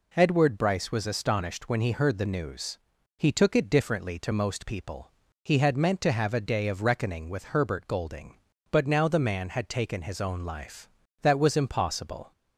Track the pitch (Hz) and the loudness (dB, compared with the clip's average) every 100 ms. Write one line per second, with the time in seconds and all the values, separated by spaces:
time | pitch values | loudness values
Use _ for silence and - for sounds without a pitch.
0 | _ - 180 170 156 104 107 95 - 117 | _ 4 4 6 4 4 2 2 -2 -4
1 | 101 98 - 104 87 - - 113 120 110 | -2 -2 0 0 -2 -8 -4 0 0 2
2 | 143 101 101 92 76 67 - - _ _ | 0 2 -2 -2 -6 -8 -10 -12 _ _
3 | _ _ 156 - 202 247 107 143 - 104 | _ _ 0 4 4 4 4 2 2 -4
4 | 90 85 - 107 101 - - 98 - 76 | -4 -6 -4 -2 -2 -4 -8 -8 -8 -14
5 | - _ _ _ - 143 147 127 170 196 | -16 _ _ _ 0 2 4 2 0 0
6 | 175 117 107 117 101 110 104 95 110 120 | 0 0 0 -2 -2 -2 -2 0 0 0
7 | 107 82 82 95 - 151 120 95 - 101 | -2 -6 -8 -10 -2 -2 0 -4 -4 -4
8 | 80 76 71 - _ _ _ 156 139 151 | -4 -10 -16 -20 _ _ _ 0 4 2
9 | 160 160 120 95 92 127 117 127 110 98 | 4 2 2 0 -4 -6 -4 -4 -4 -4
10 | 85 107 98 90 87 78 73 - - _ | -6 -6 -4 -4 -6 -8 -12 -18 -20 _
11 | _ _ 147 139 151 151 135 - 87 - | _ _ 2 4 4 2 0 0 -2 -4
12 | - - - _ _ | -10 -12 -14 _ _